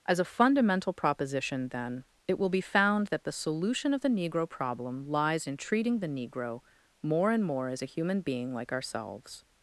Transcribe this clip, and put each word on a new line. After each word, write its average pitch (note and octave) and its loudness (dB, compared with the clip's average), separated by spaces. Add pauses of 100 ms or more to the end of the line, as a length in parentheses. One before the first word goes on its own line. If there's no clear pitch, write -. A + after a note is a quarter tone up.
As F3+ 2
a F3+ 4
fundamental A#3 4
proposition, C#3 0
then, B2 -6 (220)
it F#3 0
will G3 2
be F#3 2
found G3+ 2
that D#3+ -4
the D3 -6
solution G3 -2
of C#4 0
the C#4 0
Negro E3+ 0
problem B2+ -6
lies D3+ 2
in C#3 -4
treating A3+ 0
the F#3 -4
Negro B2 -4 (420)
more E3 2
and A3+ 2
more C3 -2
as C3 -4
a C3+ -6
human F#3 -2
being B2+ -2
like A#2+ -6
ourselves. A2 -8 (180)